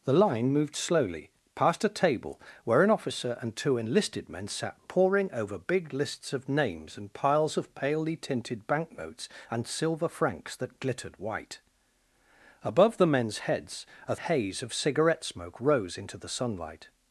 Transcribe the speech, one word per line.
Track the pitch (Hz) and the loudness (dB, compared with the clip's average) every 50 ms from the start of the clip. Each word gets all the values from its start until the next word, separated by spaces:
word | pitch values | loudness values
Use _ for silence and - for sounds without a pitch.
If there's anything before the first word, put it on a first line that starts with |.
| _ | _
The | - 131 | 4 6
line | 170 208 196 135 110 117 131 | 6 6 6 4 2 2 2
moved | 139 147 151 143 - | 2 2 0 -2 -4
slowly, | - - - 175 160 127 92 82 78 76 - _ _ _ _ _ | -6 -2 2 2 2 2 0 -4 -8 -12 -16 _ _ _ _ _
past | - 139 - - - - | 2 4 4 4 2 0
a | 208 | -2
table | - - 196 170 127 92 - 73 69 _ - - - - _ | 2 2 2 2 2 0 -4 -8 -12 _ -18 -20 -20 -10 _
where | 113 113 139 | 4 6 6
an | 185 208 | 8 6
officer | 220 - - 143 - - - 123 120 - | 6 2 0 -6 -6 -4 -4 -4 -4 -4
and | 127 113 107 | -6 -6 -6
two | - - 151 131 | -2 0 0 0
enlisted | 120 110 110 139 208 196 - - 104 85 - | 0 0 2 2 2 2 0 -6 -8 -8 -8
men | 82 87 101 | -10 -10 -8
sat | 104 - - - 104 - _ _ | -8 -8 -6 -8 -8 -8 _ _
poring | - - 180 185 190 196 202 196 185 | -2 2 4 4 4 4 2 0 0
over | 135 120 107 101 104 90 | -4 -4 -4 -4 -6 -10
big | - - 175 190 170 147 131 | -4 -2 -2 -2 -2 -4 -4
lists | 135 143 - - - - - 143 | -4 -4 -4 -4 -10 -8 -6 -6
of | 127 - - | -4 -2 -2
names | 139 151 147 107 82 78 78 78 - | 0 0 0 0 -2 -8 -12 -14 -14
and | - 104 101 _ | -14 -14 -14 _
piles | - - 139 143 151 156 147 - | 0 2 4 4 4 2 2 0
of | 185 143 - _ | -4 -4 -6 _
palely | - 139 139 151 156 160 160 160 | -4 -2 -2 0 0 -2 -4 -4
tinted | 156 - - 139 120 - - 123 107 - | -6 -4 -4 -4 -4 -2 -4 -8 -8 -2
banknotes | - 147 151 165 - - - 80 80 80 - - - - - - - | -2 0 0 -2 -6 -10 -12 -12 -12 -12 -14 -16 -16 -16 -20 -8 -6
and | 117 120 117 - | -4 -4 -4 -4
silver | - - 156 160 165 156 170 156 | -4 -2 0 0 0 0 -2 -4
francs | - - 165 139 92 73 - - - | 0 0 0 0 0 -4 -10 -14 -8
that | - 131 - - _ | -8 -8 -10 -8 _
glittered | - 131 120 - - 90 - - | -4 -4 -4 -4 -8 -14 -12 -8
white. | 90 110 104 82 - _ - - _ _ _ _ _ _ _ _ _ _ _ _ _ _ _ _ - - - _ - | -6 -6 -6 -6 -8 _ -18 -18 _ _ _ _ _ _ _ _ _ _ _ _ _ _ _ _ -20 -20 -20 _ -8
Above | 117 107 160 196 233 226 | 0 6 6 6 6 6
the | - 185 | 4 4
men's | 165 143 127 117 107 104 - | 4 6 2 2 0 -4 -6
heads | - - 143 95 - - - - - - - - - - | -2 -2 -2 -2 -4 -10 -14 -14 -14 -18 -20 -16 -6 -6
a | - | -6
haze | - - - 170 143 107 95 90 - | -4 0 0 0 0 0 -2 -4 -6
of | 131 117 - | -8 -6 -6
cigarette | - - 151 127 147 160 165 160 - - | -2 -2 0 2 4 4 4 2 0 -4
smoke | - - - 87 90 - - | -12 -10 -10 -12 -12 -10 0
rose | 117 143 151 123 98 87 - - | 2 2 4 4 2 -4 -6 -10
into | 101 - - | -10 -10 -12
the | 82 - 90 | -12 -10 -10
sunlight. | - - 127 120 107 87 82 80 78 78 - - _ _ _ _ | -6 -4 -2 -4 -4 -4 -8 -10 -12 -16 -20 -20 _ _ _ _